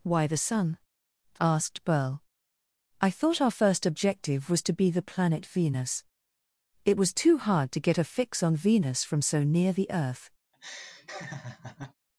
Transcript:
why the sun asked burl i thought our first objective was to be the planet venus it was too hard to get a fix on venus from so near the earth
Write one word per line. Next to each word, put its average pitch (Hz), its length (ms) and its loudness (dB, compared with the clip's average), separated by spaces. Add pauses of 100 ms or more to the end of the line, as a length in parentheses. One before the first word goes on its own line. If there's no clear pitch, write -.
why 170 220 2
the 151 120 -2
sun 180 420 -2 (600)
asked 160 440 0
burl 143 400 -2 (760)
i 196 100 2
thought 330 280 0
our 254 120 2
first 196 360 2
objective 156 640 -2
was 175 120 2
to 175 120 -2
be 185 160 2
the 170 120 0
planet 170 440 -2
venus 135 600 -2 (800)
it 202 140 4
was 196 180 0
too 320 240 6
hard 160 340 0
to 160 80 -4
get 170 180 2
a 156 60 2
fix - 380 -4
on 160 140 2
venus 160 480 2
from 147 180 0
so 147 200 0
near 175 300 2
the 190 180 -2
earth 139 380 -4 (1900)